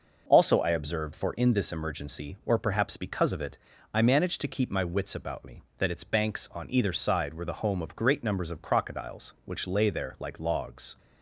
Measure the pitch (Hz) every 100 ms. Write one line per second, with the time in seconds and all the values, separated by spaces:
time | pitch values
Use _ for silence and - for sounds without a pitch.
0 | _ _ - 151 180 110 85 82 73 82
1 | 78 - 95 - 123 104 90 80 78 76
2 | 73 - 73 95 - 113 110 101 101 -
3 | - - 165 87 71 - _ - _ 110
4 | 117 139 175 - 147 - 131 95 90 92
5 | - 85 73 67 65 58 - _ 92 87
6 | - 107 107 - - 85 82 127 104 87
7 | - 90 73 80 85 80 104 95 80 -
8 | 117 147 110 98 82 82 - 117 - -
9 | 58 50 - - - 87 - 98 107 80
10 | 67 - 71 71 80 78 62 62 - -
11 | _ _